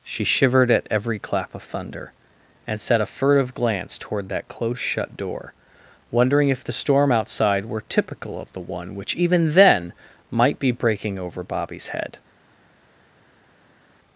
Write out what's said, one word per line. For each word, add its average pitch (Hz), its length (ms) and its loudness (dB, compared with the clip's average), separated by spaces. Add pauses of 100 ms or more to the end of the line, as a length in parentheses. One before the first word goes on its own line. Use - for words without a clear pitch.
She - 200 -8
shivered 127 480 4
at 107 180 2
every 110 300 0
clap - 340 -4
of 98 100 -10
thunder, 87 480 -8 (560)
and 107 120 -2
set 113 220 2
a 104 40 2
furtive 135 480 2
glance 110 440 -2
toward 101 320 -6
that 92 180 -4
close 120 320 -4
shut - 380 -4
door, 92 360 -8 (580)
wondering 135 380 4
if 131 140 -2
the - 80 -6
storm 143 400 2
outside 107 540 2
were 113 240 -6
typical 107 520 -4
of - 120 -12
the 95 60 -8
one 90 360 -8
which 98 200 -6
even 165 380 2
then 139 400 4 (360)
might 120 300 2
be 131 120 2
breaking 110 480 -2
over 90 240 -6
Bobby's 87 440 -6
head. - 300 -8 (2000)